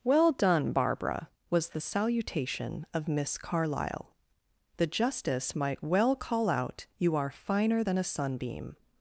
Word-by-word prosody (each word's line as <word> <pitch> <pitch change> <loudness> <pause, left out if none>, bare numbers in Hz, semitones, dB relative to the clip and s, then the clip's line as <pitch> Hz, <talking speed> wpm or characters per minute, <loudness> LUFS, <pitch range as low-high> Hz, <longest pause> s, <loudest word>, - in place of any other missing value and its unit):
"Well 310 +6 +7
done, 180 - +3
Barbara!" - - 0 0.2
was 170 -1 +2
the 155 - -5
salutation 200 - -2
of 160 -1 -2
Miss 150 -3 0
Carlyle. 160 -4 -3 0.6
"The 170 - +4
justice 165 - -1
might 140 -3 -2
well 215 - +4
call 230 -4 -1
out 125 -8 -1
you 170 -3 +3
are 140 -1 -1
finer 215 - +1
than 190 -4 +1
a 185 - +2
sunbeam!" 130 -7 -4
170 Hz, 140 wpm, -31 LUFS, 145-220 Hz, 0.6 s, Well